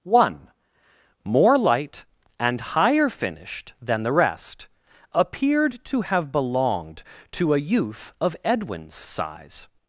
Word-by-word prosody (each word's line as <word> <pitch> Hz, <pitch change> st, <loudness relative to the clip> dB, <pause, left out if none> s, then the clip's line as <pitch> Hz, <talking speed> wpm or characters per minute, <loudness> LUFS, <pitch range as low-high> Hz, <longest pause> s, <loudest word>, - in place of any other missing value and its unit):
One, 235 Hz, +6 st, +3 dB, 0.7 s
more 280 Hz, -, +6 dB
light 145 Hz, -, 0 dB, 0.3 s
and 120 Hz, +1 st, +1 dB
higher 245 Hz, -, +3 dB
finished 90 Hz, -, -7 dB
than 115 Hz, -2 st, -2 dB
the 120 Hz, +3 st, -1 dB
rest, 175 Hz, +3 st, 0 dB, 0.5 s
appeared 290 Hz, -2 st, +1 dB
to 260 Hz, -3 st, -1 dB
have 180 Hz, -7 st, -1 dB
belonged 125 Hz, -, -1 dB, 0.3 s
to 165 Hz, -4 st, +1 dB
a 145 Hz, -, +3 dB
youth 145 Hz, -, -2 dB
of 180 Hz, -, 0 dB
Edwin's 165 Hz, -, -3 dB
size. 75 Hz, 0 st, -7 dB
150 Hz, 115 wpm, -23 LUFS, -, 0.7 s, more